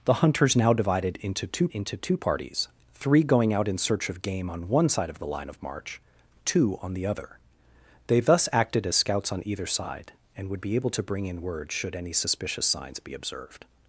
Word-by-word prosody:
The 130 -2 +3
hunters 150 -4 +5
now 115 -1 +6
divided 95 -5 0
into 100 -2 -4
two 175 - 0
into 100 -2 -5
two 185 - -1
parties, - - -2 0.3
three 145 +3 +5
going 120 -8 +4
out 105 +1 0
in 95 -2 -2
search 105 +1 0
of 90 -1 -9
game 95 -2 -4
on 85 +1 -9
one 150 +7 +4
side 85 -9 0
of 80 - -13
the - - -8
line 75 -1 -6
of - - -15
march, - - -10 0.4
two - - +2
on 90 +1 -7
the 95 +1 -5
other; 105 0 -6 0.7
they 120 0 +5
thus 165 +8 +5
acted 115 -3 +1
as 85 - +1
scouts 100 -1 +3
on 95 +1 -6
either 100 -3 -5
side, - - -4 0.2
and 95 -1 -9
would 100 -1 -6
be 100 +2 -5
able 125 +1 +1
to 110 - -2
bring 100 0 -5
in 90 -1 -8
word 80 -4 -7
should - - -3
any 90 -1 -9
suspicious - - +1
signs - - 0
be - - -14
observed. - - -10
100 Hz, 215 wpm, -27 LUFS, 90-120 Hz, 0.7 s, now